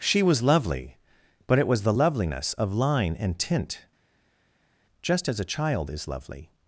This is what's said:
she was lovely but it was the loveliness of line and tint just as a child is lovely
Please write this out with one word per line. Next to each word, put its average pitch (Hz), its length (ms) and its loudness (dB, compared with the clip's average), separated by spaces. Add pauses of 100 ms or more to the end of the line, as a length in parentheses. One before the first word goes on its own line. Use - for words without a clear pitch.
she 202 200 2
was 160 180 4
lovely 98 560 2 (480)
but 127 140 4
it 143 80 2
was 113 160 0
the 107 100 4
loveliness 110 640 0
of 101 180 -2
line 117 480 0
and 95 180 -2
tint - 420 -4 (1200)
just 180 260 0
as 110 120 -2
a 95 100 -4
child 120 400 -2
is 76 160 -8
lovely 69 460 -10 (160)